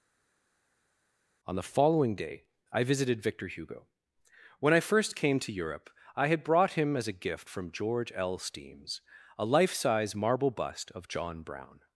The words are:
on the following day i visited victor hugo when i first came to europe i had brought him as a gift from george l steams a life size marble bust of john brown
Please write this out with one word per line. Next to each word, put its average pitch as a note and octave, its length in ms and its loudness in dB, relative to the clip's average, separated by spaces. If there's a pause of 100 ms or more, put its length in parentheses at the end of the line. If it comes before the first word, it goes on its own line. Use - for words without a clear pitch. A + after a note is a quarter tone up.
(1400)
on F#2 120 -4
the F#2+ 80 -4
following C#3+ 500 4
day D#2 300 -8 (280)
i B2 120 0
visited B2+ 360 0
victor G#2 280 -4
hugo - 380 -12 (760)
when D3+ 140 6
i E3 60 8
first G#3 360 2
came C#3 240 2
to - 120 -6
europe D#2+ 380 -6 (260)
i C#3 120 0
had D#3+ 160 2
brought E3 340 4
him D3 180 2
as A2+ 120 -2
a F#2+ 160 -8
gift E2+ 240 -4
from F2+ 240 -8
george A#2 420 -2
l F#2 240 -2
steams - 640 -12 (340)
a G#2+ 100 -2
life D#3+ 280 4
size A2 400 0
marble B2 380 0
bust D2+ 400 -8
of - 160 -14
john E2 340 -6
brown C#2+ 400 -14 (140)